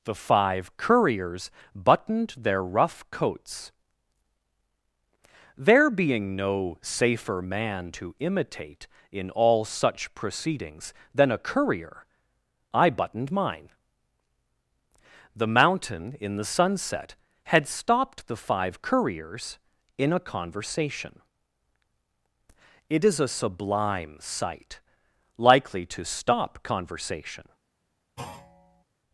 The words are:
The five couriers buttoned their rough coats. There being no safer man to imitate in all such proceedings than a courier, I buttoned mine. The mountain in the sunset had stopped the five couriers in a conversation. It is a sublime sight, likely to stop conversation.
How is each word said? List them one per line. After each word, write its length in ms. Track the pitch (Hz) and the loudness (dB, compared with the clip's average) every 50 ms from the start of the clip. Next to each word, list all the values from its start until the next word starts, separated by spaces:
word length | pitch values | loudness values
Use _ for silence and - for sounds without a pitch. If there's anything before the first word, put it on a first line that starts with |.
| _ | _
The 120 | 117 104 | -8 -8
five 600 | - - - 123 104 98 95 92 95 90 - _ | -8 2 4 4 6 6 2 0 -2 -6 -10 _
couriers 720 | - - - 233 247 220 151 113 95 90 87 87 92 - - - - - _ _ | -8 2 4 4 6 6 4 2 0 -4 -6 -8 -10 -12 -14 -16 -20 -20 _ _
buttoned 580 | 101 90 107 147 - - - 220 226 233 220 - | 2 6 6 6 6 4 -4 -2 -2 -2 -4 -8
their 280 | 131 107 110 98 95 95 | -2 0 2 2 2 0
rough 460 | 90 92 110 147 165 - - - _ | 2 4 2 2 2 0 -14 -18 _
coats. 600 | - - 160 113 - - _ - - - - - _ _ _ _ _ _ _ _ _ _ _ _ _ _ _ _ _ _ _ _ _ _ _ _ _ _ _ _ _ _ _ - - - - - _ | -4 -2 -2 -2 -2 -4 _ -16 -16 -16 -16 -18 _ _ _ _ _ _ _ _ _ _ _ _ _ _ _ _ _ _ _ _ _ _ _ _ _ _ _ _ _ _ _ -20 -20 -20 -20 -20 _
There 360 | - 135 185 226 269 302 302 | 0 4 6 6 6 6 4
being 440 | 226 180 185 147 127 107 101 98 95 | 2 2 2 2 2 0 0 -2 -2
no 440 | 95 98 98 98 98 95 90 80 _ | -2 0 0 0 0 -2 -4 -6 _
safer 600 | - - - - 123 120 120 110 - - 101 92 | -10 -10 0 2 2 2 2 0 -4 -6 -6 -6
man 500 | 90 92 98 104 113 110 98 95 90 87 82 | -6 -6 -4 -4 -4 -4 -6 -6 -8 -10 -10
to 220 | - 98 87 - _ | -10 -12 -12 -8 _
imitate 680 | 135 175 196 190 139 _ - - 80 76 73 _ - _ _ - _ _ | -6 -4 -2 -2 -4 _ -8 -14 -14 -14 -14 _ -20 _ _ -20 _ _
in 180 | - 101 92 92 | -10 -8 -8 -6
all 340 | - 107 117 117 117 110 110 | 0 4 6 6 6 4 2
such 520 | - - - - 120 - - - - _ | -4 -2 0 0 0 0 -2 -12 -12 _
proceedings 760 | - - 101 - - - 160 156 120 92 78 76 - - - - - - _ _ | -8 -8 -8 -8 -6 -6 -6 -6 -6 -8 -12 -12 -16 -16 -18 -18 -20 -20 _ _
than 180 | 127 143 131 | 4 4 4
a 60 | 113 | 4
courier, 720 | 98 - - - 269 294 233 127 85 80 - - - - _ _ _ _ _ _ _ _ _ _ _ _ _ - | -2 -4 -2 -2 0 0 0 -2 -4 -6 -12 -18 -20 -20 _ _ _ _ _ _ _ _ _ _ _ _ _ 2
I 160 | 117 165 175 | 4 4 4
buttoned 420 | 120 98 90 87 - 110 131 139 | 4 0 -4 -4 -4 -6 -6 -4
mine. 380 | 180 196 190 127 85 78 76 71 _ _ _ _ _ _ _ _ _ _ _ _ _ _ _ _ _ _ _ _ _ _ _ _ _ _ _ _ - - - _ _ | -2 -2 -2 -4 -6 -8 -14 -20 _ _ _ _ _ _ _ _ _ _ _ _ _ _ _ _ _ _ _ _ _ _ _ _ _ _ _ _ -20 -20 -20 _ _
The 120 | 104 117 | -2 -2
mountain 720 | 110 113 120 139 170 190 190 - - 104 80 82 107 143 - | 2 6 6 6 6 4 0 -4 -8 -8 -8 -8 -10 -10 -8
in 160 | 104 101 101 | -6 -4 -4
the 100 | 101 104 | -4 -4
sunset 680 | - - - 175 190 202 185 - - - 73 67 - - _ _ _ _ _ _ | -2 2 4 4 4 2 -2 -4 -6 -6 -6 -8 -12 -20 _ _ _ _ _ _
had 220 | - - 160 147 | 2 2 2 2
stopped 600 | - - - - - 233 247 269 - - - - | 2 -10 -6 0 2 2 2 2 -4 -6 -20 -10
the 100 | - - | -10 -10
five 440 | - - - 110 95 92 92 90 - | -10 -2 -2 -2 0 0 -4 -6 -8
couriers 760 | - - 254 262 220 127 87 78 78 80 95 120 - - - _ _ _ _ _ _ _ _ | -4 0 0 0 0 -2 -4 -6 -10 -12 -12 -12 -12 -14 -14 _ _ _ _ _ _ _ _
in 160 | - 135 147 170 | 0 0 2 0
a 60 | 180 | 0
conversation. 1000 | - - - 98 85 85 80 101 104 - - 175 156 143 - - - 73 - - _ _ _ _ _ _ _ _ _ _ _ _ _ _ _ _ _ _ _ _ _ _ _ _ _ _ _ _ _ _ _ _ _ | -4 -4 -6 -6 -6 -4 -6 -8 -8 -6 -4 -4 -4 -4 -6 -10 -12 -14 -16 -20 _ _ _ _ _ _ _ _ _ _ _ _ _ _ _ _ _ _ _ _ _ _ _ _ _ _ _ _ _ _ _ _ _
It 160 | _ 151 160 170 | _ 0 4 4
is 160 | 214 165 147 | 2 4 2
a 80 | 143 | -2
sublime 920 | 120 - - 123 110 92 - 104 98 101 104 107 104 101 92 82 76 76 73 | -2 0 -4 -4 -4 -4 -4 -2 -2 0 0 0 0 -2 -4 -6 -10 -14 -18
sight, 580 | - - - - 110 87 80 - - _ - - _ _ _ _ _ _ _ _ _ _ _ | -14 -12 -6 -6 -6 -6 -6 -10 -14 _ -20 -20 _ _ _ _ _ _ _ _ _ _ _
likely 500 | - 113 123 127 143 - - - 95 87 | 4 8 8 8 8 6 -2 -8 -8 -8
to 180 | - - - 87 | -6 -10 -10 -8
stop 580 | - - - - - 240 240 180 - _ - _ | -8 -8 -4 0 0 2 2 0 -6 _ -18 _
conversation. 840 | - 117 95 87 - 85 - - - 95 78 - - - - - _ _ _ _ _ _ _ _ _ _ _ _ _ _ - - - - - - - - _ _ _ _ _ _ _ _ _ _ _ | -4 -4 -4 -4 -8 -10 -12 -8 -8 -8 -10 -10 -14 -16 -16 -18 _ _ _ _ _ _ _ _ _ _ _ _ _ _ -16 -16 -16 -16 -20 -20 -20 -20 _ _ _ _ _ _ _ _ _ _ _